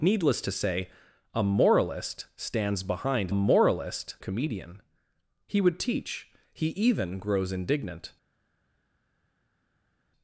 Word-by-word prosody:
Needless 180 -2 +3
to - - -3
say, 95 -1 -1 0.4
a 115 - +1
moralist 100 0 +3
stands 100 -3 -2
behind 105 +1 -1
moralist 100 0 +3
comedian. 100 - -5 0.7
He 205 - +2
would 180 -2 +3
teach; 255 +3 -3 0.2
he 160 - -2
even 185 - +1
grows 95 -1 -1
indignant. 90 - -3
100 Hz, 95 wpm, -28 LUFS, 95-155 Hz, 0.7 s, Needless